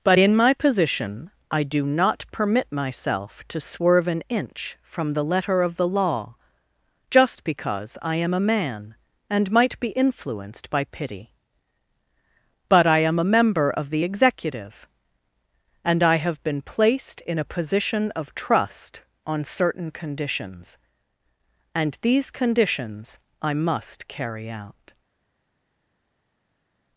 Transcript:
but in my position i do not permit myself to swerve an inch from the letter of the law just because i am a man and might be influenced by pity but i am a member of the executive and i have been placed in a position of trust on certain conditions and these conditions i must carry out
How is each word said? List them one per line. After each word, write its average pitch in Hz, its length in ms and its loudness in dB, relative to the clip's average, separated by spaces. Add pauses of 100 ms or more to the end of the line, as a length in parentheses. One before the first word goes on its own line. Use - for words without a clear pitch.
but 185 160 6
in 202 200 6
my 240 160 6
position 156 760 0 (200)
i 151 120 2
do 143 220 0
not 165 460 0
permit 214 400 0
myself 131 800 -4
to 165 100 -6
swerve 175 480 2
an 170 220 -2
inch - 540 -6
from 151 300 -4
the 147 120 0
letter 180 380 0
of 170 140 -2
the 175 120 0
law 151 480 -2 (760)
just 262 320 4
because 110 600 -4
i 160 140 -2
am 170 180 0
a 190 120 0
man 123 480 -2 (360)
and 208 200 0
might 240 300 2
be 233 80 -2
influenced 123 840 -4
by 143 140 0
pity 110 460 -10 (1400)
but 175 180 8
i 160 120 4
am 160 200 2
a 170 60 0
member 196 460 4
of 143 200 -6
the 156 140 0
executive 170 880 -2 (960)
and 170 180 2
i 165 140 6
have 160 260 -4
been 143 200 -4
placed - 600 0
in 165 160 -4
a 151 60 -2
position 202 680 -2
of - 220 -8
trust - 680 -2 (220)
on 156 200 -4
certain 175 480 -4
conditions 135 840 -8 (960)
and 156 280 0
these 262 280 2
conditions 139 880 -2 (220)
i 151 140 -2
must 151 540 -4
carry 113 420 -8
out 104 460 -14 (2000)